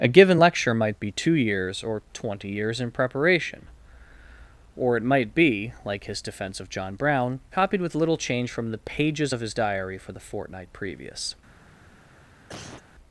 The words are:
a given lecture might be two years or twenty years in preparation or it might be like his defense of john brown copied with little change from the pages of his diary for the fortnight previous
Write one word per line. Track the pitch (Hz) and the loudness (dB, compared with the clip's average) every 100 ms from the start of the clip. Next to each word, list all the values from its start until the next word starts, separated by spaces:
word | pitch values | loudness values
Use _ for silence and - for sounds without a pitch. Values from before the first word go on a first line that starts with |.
a | 123 | 8
given | 151 190 170 | 8 8 8
lecture | 170 - 127 | 6 6 0
might | 113 110 107 | 2 0 -2
be | 104 | -6
two | - 165 | -2 2
years | 165 110 98 92 98 | 2 2 0 -2 -6
or | 113 107 _ | -6 -8 _
twenty | - 117 101 101 | -10 -8 -6 -6
years | 101 107 117 | -4 -2 -2
in | 123 | -4
preparation | - 127 135 160 175 - - - - - - - - - - - - - - | -2 -2 2 2 2 0 -12 -20 -20 -20 -20 -20 -20 -20 -20 -20 -20 -20 -2
or | 127 117 | 0 2
it | |
might | 117 139 110 | 2 2 2
be | 160 165 104 110 - | 4 4 2 -4 -8
like | 104 101 | -8 -8
his | - 101 | -6 -8
defense | - - 95 95 | -10 -8 -10 -10
of | 95 | -10
john | 101 95 | -8 -8
brown | 98 143 139 123 131 - | -2 0 2 0 -4 -6
copied | - 190 202 | -2 0 0
with | 170 151 | -2 0
little | 165 160 | 0 0
change | - 123 123 | 0 -2 -2
from | - 117 | -4 -6
the | 110 | -8
pages | - - 151 151 143 | -8 -2 -2 0 -2
of | 123 | -2
his | 113 | -4
diary | - 107 98 95 95 | -2 -2 -2 -6 -10
for | - | -14
the | 92 | -16
fortnight | - 104 87 92 87 | -10 -10 -10 -14 -16
previous | - 98 67 64 - - - - - - - - - - - - - - - - - - - - | -10 -10 -8 -12 -10 -10 -10 -20 -20 -20 -20 -20 -20 -20 -20 -20 -20 -18 -16 -16 -18 -20 -20 -20